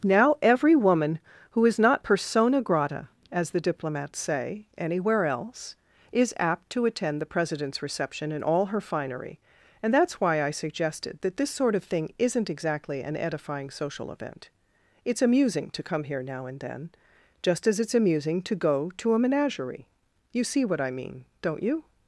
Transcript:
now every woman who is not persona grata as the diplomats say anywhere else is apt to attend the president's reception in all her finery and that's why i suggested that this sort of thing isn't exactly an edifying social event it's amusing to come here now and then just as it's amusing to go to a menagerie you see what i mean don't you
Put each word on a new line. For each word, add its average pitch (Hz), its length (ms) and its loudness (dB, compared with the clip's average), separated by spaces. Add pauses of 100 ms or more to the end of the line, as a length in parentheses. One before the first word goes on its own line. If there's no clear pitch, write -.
now 202 380 6
every 254 340 6
woman 165 440 4 (320)
who 226 140 2
is 233 120 4
not 226 280 4
persona 233 580 2
grata 147 480 -2 (220)
as 175 200 -2
the 175 100 0
diplomats 151 580 -4
say 147 460 -4 (120)
anywhere 180 480 0
else 143 500 -4 (380)
is 247 240 2
apt 170 340 -2
to 240 140 0
attend 160 360 -2
the 156 60 -6
president's 151 560 -4
reception - 480 -6
in 151 120 -6
all 175 240 2
her 202 140 -2
finery 139 580 -6 (440)
and 220 100 2
that's 330 280 2
why 160 220 2
i 143 80 0
suggested - 720 -6
that 185 160 -2
this 277 140 -2
sort 240 240 0
of 185 80 0
thing 160 340 -2
isn't 233 320 0
exactly 151 520 -4
an 151 160 -6
edifying 147 520 -6
social - 420 -8
event - 380 -14 (560)
it's 233 160 0
amusing 247 500 2
to - 120 -10
come 151 220 -4
here 135 180 -6
now 131 220 -8
and 131 140 -10
then 127 320 -10 (520)
just 175 240 2
as 208 120 2
it's 226 160 -2
amusing 165 480 2
to 208 120 -2
go 156 420 0
to 226 160 0
a 220 60 2
menagerie 254 680 -2 (440)
you 240 120 -2
see 269 200 0
what 180 180 0
i 131 100 -2
mean 127 340 -10 (160)
don't 160 220 -4
you 302 200 0 (240)